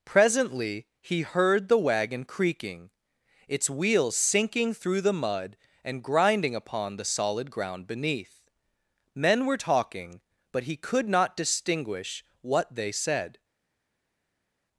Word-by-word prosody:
Presently 195 - +3
he 175 -2 -2
heard 190 +5 +2
the 235 - +7
wagon 125 - 0
creaking, 105 - -4 0.6
its 140 0 +1
wheels 180 +11 +2
sinking 225 +3 +3
through 190 -1 -2
the 205 +1 +3
mud 100 - -4 0.3
and 130 -1 -7
grinding 165 - +3
upon 100 -2 -6
the 105 - -9
solid 105 +7 -1
ground 90 -4 -7
beneath. 130 -2 -5 0.7
Men 205 - +4
were 270 0 +1
talking, 95 - -2 0.3
but 125 -1 -3
he 160 +1 -6
could 250 - -1
not 185 -2 +2
distinguish 155 - -2 0.2
what - - -1
they 105 - -4
said. 105 - -2
145 Hz, 120 wpm, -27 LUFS, -, 0.7 s, the